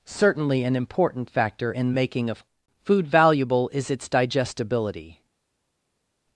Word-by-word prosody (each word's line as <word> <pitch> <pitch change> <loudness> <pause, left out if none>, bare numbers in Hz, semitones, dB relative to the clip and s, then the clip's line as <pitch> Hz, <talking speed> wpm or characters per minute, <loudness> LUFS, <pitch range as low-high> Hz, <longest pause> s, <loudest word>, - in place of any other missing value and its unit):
Certainly 150 -10 +1
an 125 +1 0
important 125 -1 -2
factor 115 +2 -2
in 125 +1 -2
making 125 -2 -1
a 110 - -6 0.5
food 200 -2 +3
valuable 140 -5 +4
is 140 -1 -4
its 135 -3 -5
digestibility. 120 - -2
125 Hz, 115 wpm, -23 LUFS, 120-140 Hz, 0.5 s, valuable